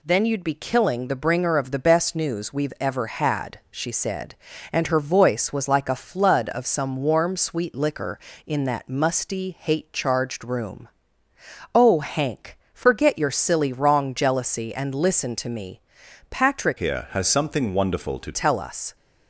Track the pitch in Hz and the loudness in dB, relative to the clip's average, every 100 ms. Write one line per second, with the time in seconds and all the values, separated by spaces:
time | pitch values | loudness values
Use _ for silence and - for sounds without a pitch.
0 | 147 185 226 220 170 143 - 240 196 120 | 2 2 2 0 -2 -6 0 2 2 0
1 | 127 135 151 170 175 156 131 135 165 170 | -4 -2 0 2 2 0 0 0 4 4
2 | - 165 156 107 104 139 143 - 135 127 | 4 -2 -2 -4 -4 -4 -4 -2 -2 -2
3 | 110 - 143 104 - - _ - 123 - | -4 0 0 0 -6 -14 _ -10 -8 -4
4 | 120 90 - - - - - 160 156 156 | -4 -4 -8 -16 -20 -18 -4 -2 2 0
5 | 147 185 170 113 - 143 135 139 131 127 | 2 4 6 4 -4 -4 2 0 2 -6
6 | - 180 196 143 110 123 123 - 135 131 | -6 0 4 4 2 -6 -6 -4 -2 -2
7 | 143 156 175 185 - 165 175 127 151 - | 2 2 0 -2 -4 -2 -4 -2 -2 -2
8 | 98 101 - - - 147 131 120 - 131 | -8 -8 -14 -20 -4 -2 0 -2 -4 0
9 | 156 - - 190 185 - - 156 - - | 0 0 -4 -6 -6 -6 -2 -2 -2 -4
10 | 143 131 131 - 117 123 104 - 113 _ | 0 0 -2 -6 -6 -4 -4 -10 -18 _
11 | _ _ _ _ - - - 233 247 165 | _ _ _ _ -20 -20 0 6 6 6
12 | 147 - 139 - - - _ _ 247 208 | 0 -2 -2 -4 -16 -20 _ _ 2 4
13 | 294 - 143 - - 165 143 127 147 147 | 2 4 -2 0 0 2 0 2 4 4
14 | 139 127 139 131 120 - 113 120 139 135 | 0 0 2 2 -2 -6 -6 -4 -4 0
15 | 180 180 127 117 123 117 95 98 _ _ | 0 0 -4 -6 -6 -6 -8 -12 _ _
16 | - - _ - 269 269 170 - 80 65 | -20 -20 _ -2 0 0 -4 0 -2 -2
17 | - 98 92 139 151 156 113 92 95 85 | -4 -2 0 0 0 -2 0 2 2 0
18 | - 65 - - 151 113 65 - - _ | -4 -8 -6 -2 0 0 -4 -10 -14 _
19 | _ _ | _ _